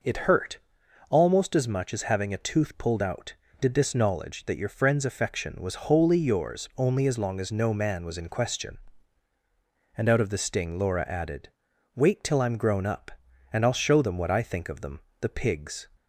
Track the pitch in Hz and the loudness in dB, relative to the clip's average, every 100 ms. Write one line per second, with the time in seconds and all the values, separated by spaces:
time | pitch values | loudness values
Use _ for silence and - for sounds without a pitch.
0 | 131 - - 180 - - _ _ _ _ | -4 -2 2 2 2 -16 _ _ _ _
1 | - 147 175 190 185 165 117 98 90 107 | 2 4 6 4 2 0 0 -4 -4 -8
2 | - 104 101 98 - 160 147 - - 113 | -2 0 0 -4 0 0 0 -2 -2 0
3 | 98 - - - _ _ 131 127 139 127 | -2 -4 -12 -18 _ _ 0 2 2 2
4 | 107 87 76 - - 92 101 - 135 143 | 2 2 -6 -10 -6 -4 -4 2 2 2
5 | 131 - 110 - - 82 90 - - 151 | -2 -2 -4 -4 -8 -8 -8 -8 4 4
6 | 165 175 147 95 62 58 - - 127 131 | 6 4 2 0 -2 -10 -12 -2 0 2
7 | 135 117 98 95 92 110 113 107 104 90 | 0 0 -4 -4 -4 0 0 0 -2 -2
8 | 85 82 82 - 117 - - - - - | -6 -8 -8 -4 -4 -4 -10 -14 -20 -20
9 | _ _ _ _ _ _ _ _ _ - | _ _ _ _ _ _ _ _ _ -2
10 | 113 117 101 101 - 104 85 87 98 90 | 4 4 2 -2 -2 -4 -4 -2 0 0
11 | - 87 78 71 - _ _ _ _ - | -2 -6 -6 -10 -14 _ _ _ _ 0
12 | 151 208 - 143 123 113 113 98 98 - | 2 2 -2 0 0 0 0 0 -2 -6
13 | - - _ _ _ 110 120 123 - 151 | -10 -20 _ _ _ 2 2 2 4 4
14 | 117 90 85 98 - 90 - 73 71 69 | 4 -2 0 0 0 -6 -8 -10 -10 -12
15 | _ _ 117 - 117 80 76 - - _ | _ _ -6 -2 -2 -2 -8 -14 -16 _